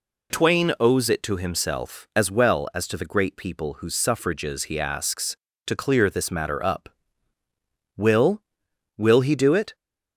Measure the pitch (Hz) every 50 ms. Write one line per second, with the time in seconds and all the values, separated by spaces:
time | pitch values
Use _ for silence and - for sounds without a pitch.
0 | _ _ _ _ _ _ - - 165 165 175 170 170 170 - _ 117 117 131 131
1 | 120 113 107 - - - 101 87 92 87 85 - - 85 73 62 62 - - -
2 | - _ _ 107 104 92 98 113 123 113 92 73 73 - - 92 - - - 85
3 | 85 80 - 104 98 92 _ - - 92 82 - 80 73 69 - - 82 - -
4 | - 131 117 - - 92 80 - - 73 69 69 - - 80 76 76 71 71 69
5 | - - - - - - - _ _ _ _ _ _ - 113 - - - 135 123
6 | 104 92 - 90 - - 95 82 78 73 73 69 - 92 87 - _ - _ _
7 | _ _ _ _ _ _ _ _ _ _ _ _ _ _ _ _ _ _ _ -
8 | 101 110 107 110 131 170 208 208 _ _ _ _ _ _ _ _ _ _ _ -
9 | 107 110 113 131 127 139 151 127 135 139 160 202 220 - - _ _ _ _ _
10 | _ _ _